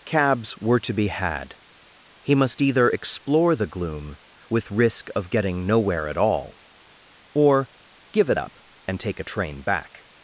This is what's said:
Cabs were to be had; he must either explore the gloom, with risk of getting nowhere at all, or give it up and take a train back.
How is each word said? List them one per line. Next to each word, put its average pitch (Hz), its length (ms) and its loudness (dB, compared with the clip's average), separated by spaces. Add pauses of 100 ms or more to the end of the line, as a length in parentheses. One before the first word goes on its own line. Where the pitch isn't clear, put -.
Cabs 139 520 0
were 117 220 2
to - 140 -4
be 104 140 0
had; 80 480 -6 (640)
he 143 140 2
must 135 260 2
either 127 280 4
explore 156 680 0
the 107 120 -2
gloom, 76 500 -6 (320)
with 113 220 -2
risk 110 440 2
of 92 140 -4
getting 92 380 -2
nowhere 98 400 2
at 76 100 -6
all, 87 440 0 (720)
or 139 360 4 (420)
give 190 180 2
it 107 100 2
up - 220 -8 (280)
and 95 120 -4
take 101 200 -6
a 87 40 -8
train 76 380 -6
back. - 460 -6 (160)